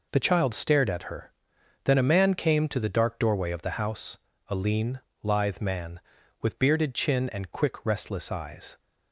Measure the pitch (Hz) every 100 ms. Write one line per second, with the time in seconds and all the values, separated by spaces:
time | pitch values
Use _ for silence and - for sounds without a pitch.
0 | _ 139 - 180 139 - - 147 120 87
1 | - 78 - _ _ _ _ _ - 139
2 | 127 170 196 190 165 156 151 123 104 113
3 | 117 _ 113 101 87 85 92 - 107 110
4 | - - _ _ _ 95 101 107 117 131
5 | _ _ 104 104 104 95 101 92 85 87
6 | _ _ _ _ 113 - 135 156 151 -
7 | - 127 127 101 95 - 139 - 110 107
8 | - 90 - 90 76 80 - - _ _
9 | _